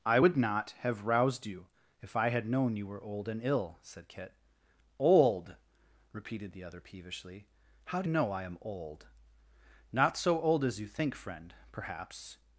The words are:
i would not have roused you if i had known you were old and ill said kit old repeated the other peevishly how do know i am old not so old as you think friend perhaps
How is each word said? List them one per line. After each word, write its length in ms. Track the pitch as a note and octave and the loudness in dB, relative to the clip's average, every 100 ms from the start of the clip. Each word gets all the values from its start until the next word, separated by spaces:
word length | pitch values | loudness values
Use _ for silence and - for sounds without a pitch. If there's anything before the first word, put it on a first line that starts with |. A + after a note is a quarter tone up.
i 140 | A2+ A#2+ | 4 6
would 180 | F3 D3+ | 6 6
not 380 | A2+ G#2 - - | 2 0 -4 -6
have 260 | B2 G#2+ | -4 -2
roused 400 | G#2 A#2 C3 B2 | 2 4 4 0
you 220 | G#2+ F2+ F2+ _ _ _ | -10 -12 -16 _ _ _
if 140 | G#2 | -6
i 140 | A#2 A#2 | 0 0
had 200 | A#2+ A2 | 0 0
known 280 | B2+ B2+ G#2 | 0 0 -2
you 100 | G2+ | -6
were 140 | G2+ | -10
old 260 | G#2 G#2 G#2 | -8 -8 -6
and 140 | A2 | -4
ill 360 | B2 C#3 F2 E2 | 0 0 -2 -10
said 240 | - - E2 | -18 -18 -16
kit 260 | - F#2 _ _ _ _ _ _ - | -14 -14 _ _ _ _ _ _ 0
old 560 | C#3 F#3 C3 F#2+ E2+ - _ _ _ _ _ | 6 8 8 2 -8 -20 _ _ _ _ _
repeated 400 | G#2+ - G#2+ G2 | -14 -10 -10 -10
the 100 | F#2 | -12
other 180 | F2+ F2 | -12 -14
peevishly 680 | - F#2+ F2 - F2+ F#2+ G2+ _ _ _ | -16 -16 -14 -14 -14 -16 -18 _ _ _
how 160 | - F3+ | -6 -4
do 80 | F#3 | 0
know 240 | D#3+ A#2 | 0 0
i 140 | F#2+ | -2
am 140 | F#2 F2 | -6 -10
old 460 | A2+ G2 D#2 D2+ - - - _ _ _ - - _ | -10 -8 -10 -12 -18 -20 -20 _ _ _ -20 -20 _
not 240 | A#2+ D3+ - | 2 2 2
so 240 | F#3 E3 | 0 2
old 240 | D#3+ D#3+ | 2 2
as 160 | C3+ G#2 | 2 -2
you 60 | G#2 | -8
think 280 | - D3+ | -4 -4
friend 400 | - - E2 E2+ - - | -4 -10 -12 -14 -20 -14
perhaps 680 | - - E2 - - - - _ | -10 -8 -10 -12 -14 -16 -20 _